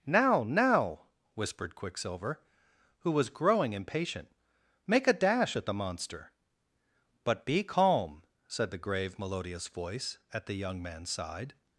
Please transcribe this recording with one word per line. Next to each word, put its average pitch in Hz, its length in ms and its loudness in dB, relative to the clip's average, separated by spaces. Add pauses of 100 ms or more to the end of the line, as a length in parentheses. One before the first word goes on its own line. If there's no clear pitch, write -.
"Now, 208 380 4
now!" 143 640 2 (280)
whispered 98 400 -4
Quicksilver, 98 680 -6 (580)
who 175 120 0
was 143 180 2
growing 170 440 2
impatient. 123 580 -6 (560)
"Make 233 200 4
a 254 60 6
dash 214 420 2
at 107 100 -2
the 104 80 -2
monster!" 90 580 -6 (920)
"But 113 220 0
be 170 180 0
calm," 139 600 2 (240)
said 104 240 -4
the 95 60 -8
grave, 95 420 -4
melodious 92 480 -6
voice 90 500 -8 (140)
at 110 140 -6
the 107 80 -6
young 95 280 -4
man's 85 280 -10
side. 87 440 -8 (240)